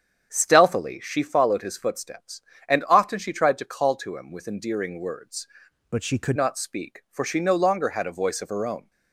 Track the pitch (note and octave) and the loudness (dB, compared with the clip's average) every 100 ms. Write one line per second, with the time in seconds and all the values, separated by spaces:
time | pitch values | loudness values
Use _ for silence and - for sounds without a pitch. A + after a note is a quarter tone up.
0 | _ _ _ - - D#3 F3 G2+ D2 C2 | _ _ _ -4 6 8 8 4 -6 -10
1 | - D3+ C#3+ D3 B2 G2+ G2+ - A2+ - | -6 -6 -2 2 4 2 -2 -6 -6 -6
2 | - - - - _ - - C#3+ - F3+ | -14 -18 -18 -20 _ -20 -2 0 6 6
3 | G3+ G#3 F#3+ D#3+ F3+ F3 - - C#3 C3 | 6 -6 -8 2 2 2 -6 0 0 0
4 | G#2 D#2 C2 E2+ - G2+ A2+ G#2+ F#2 F2 | -6 -10 -12 -12 -10 -8 -4 -2 -4 -6
5 | F2+ D2 D2 - - - _ _ _ A#2+ | -8 -8 -12 -14 -14 -20 _ _ _ -6
6 | - B2+ - B2+ C3 - - G#2 D#2 - | -2 -2 -2 0 0 -2 -10 -8 -10 -14
7 | _ - C3+ D#3+ F3+ F3+ F3+ F#3+ C3 G#2+ | _ -8 -4 -2 0 2 2 2 -2 -2
8 | F2+ E2+ F#2+ - F#2+ G2+ A#2 F#2+ _ _ | -6 -2 -2 -2 -6 -4 -4 -6 _ _
9 | _ | _